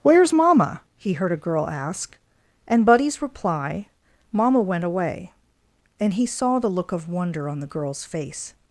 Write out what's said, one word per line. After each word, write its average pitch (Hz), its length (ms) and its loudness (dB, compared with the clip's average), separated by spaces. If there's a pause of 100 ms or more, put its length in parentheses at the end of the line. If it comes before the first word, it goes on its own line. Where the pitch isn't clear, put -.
"Where's 330 300 6
Mama?" 320 500 4 (160)
he 190 160 -4
heard 175 180 -2
a 165 60 -2
girl 160 300 -2
ask, 147 500 -8 (500)
and 233 180 4
Buddy's 262 360 4
reply: 165 680 -6 (440)
"Mama 240 300 2
went 180 240 -2
away," 175 480 -4 (680)
and 208 140 0
he 233 140 0
saw 254 320 -2
the 240 100 0
look 180 240 -2
of 165 160 -6
wonder 170 400 -4
on 143 100 -6
the 143 80 -8
girl's 143 380 -6
face. - 480 -10 (180)